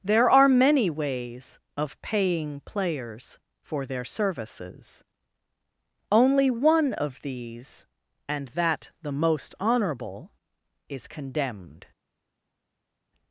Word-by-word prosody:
There 220 +5 +4
are 270 +1 +9
many 260 -4 +5
ways 130 -5 -6 0.2
of 150 -1 -5
paying 170 -9 -1
players 135 - -5 0.2
for 140 -3 -5
their 130 -1 -5
services. 120 - -5 1.1
Only 265 +5 +6
one 295 +4 +3
of 145 -2 -5
these, 120 -3 -8 0.4
and 145 -1 -4
that 170 -2 0
the 145 - -5
most 155 +1 0
honorable, 205 - -1 0.6
is 135 -3 -6
condemned. 135 - -6
150 Hz, 95 wpm, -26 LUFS, 130-215 Hz, 1.1 s, are